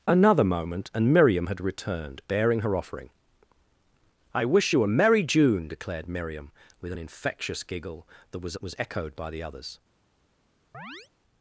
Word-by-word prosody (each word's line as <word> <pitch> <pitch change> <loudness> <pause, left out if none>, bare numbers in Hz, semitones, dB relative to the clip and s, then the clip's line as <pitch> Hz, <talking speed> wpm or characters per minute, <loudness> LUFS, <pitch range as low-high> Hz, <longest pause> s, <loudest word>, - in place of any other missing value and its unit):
Another 195 +5 +7
moment 85 -1 -3
and 115 +5 +3
Miriam 95 - +6
had 95 0 -7
returned 90 -7 -7
bearing 110 +3 +1
her 105 -3 -1
offering. 90 - -8 1.2
"I - - 0
wish 195 +11 +3
you - - +4
a - - -1
merry 210 - +5
June," 130 - +3
declared 80 +2 -9
Miriam 80 -5 -9 0.3
with 90 0 -10
an 90 - -8
infectious 80 -5 -6
giggle - - -11 0.2
that 90 - -11
was 90 -2 -8
was - - -10
echoed 75 - -6
by 80 -1 -9
the 80 +1 -9
others. 75 -4 -12
90 Hz, 145 wpm, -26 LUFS, 80-115 Hz, 1.2 s, Another